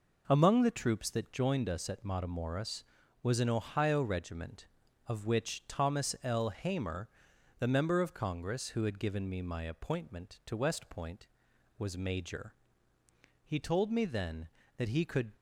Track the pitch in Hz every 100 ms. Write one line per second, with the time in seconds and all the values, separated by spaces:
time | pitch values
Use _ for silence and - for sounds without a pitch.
0 | _ _ - 143 170 233 233 - 127 110
1 | - 113 - - 131 135 101 82 - 95
2 | 101 92 90 87 82 87 110 - - _
3 | _ _ 120 117 120 113 - - 151 147
4 | 120 90 - 85 - - - _ _ _
5 | - 110 104 117 - - - - 139 143
6 | 135 - 127 117 113 - - 190 92 85
7 | 107 _ - _ - _ 120 135 160 180
8 | 175 - 104 87 87 127 - 120 107 101
9 | 107 101 95 92 90 82 82 80 - 165
10 | 170 87 - - - 107 143 - - -
11 | 82 95 - _ _ _ _ - 101 87
12 | 95 92 87 - 107 _ _ _ _ _
13 | _ _ - _ _ 151 - 170 214 226
14 | 208 113 87 80 82 _ _ - 120 135
15 | 170 139 113 -